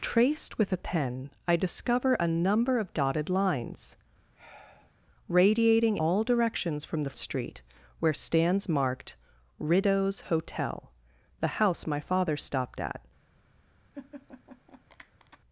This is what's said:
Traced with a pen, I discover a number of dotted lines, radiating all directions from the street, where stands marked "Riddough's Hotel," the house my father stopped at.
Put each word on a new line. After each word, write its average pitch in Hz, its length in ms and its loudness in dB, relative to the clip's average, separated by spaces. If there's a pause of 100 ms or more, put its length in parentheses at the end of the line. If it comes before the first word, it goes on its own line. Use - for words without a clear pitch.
Traced - 560 0
with 202 160 0
a 185 40 -2
pen, 131 520 -4 (180)
I 175 80 4
discover 240 600 0
a 170 120 0
number 208 520 2
of 196 140 -4
dotted 147 360 0
lines, 180 680 -2 (1300)
radiating 220 720 4
all 180 260 2
directions 226 580 0
from 156 200 -4
the 139 120 -4
street, - 460 -6 (380)
where 160 140 2
stands 175 540 2
marked 135 480 -2 (440)
"Riddough's 196 640 2
Hotel," - 680 -4 (480)
the - 200 -2
house 196 260 2
my 151 140 -2
father 175 360 0
stopped - 440 -4
at. - 260 -6 (2500)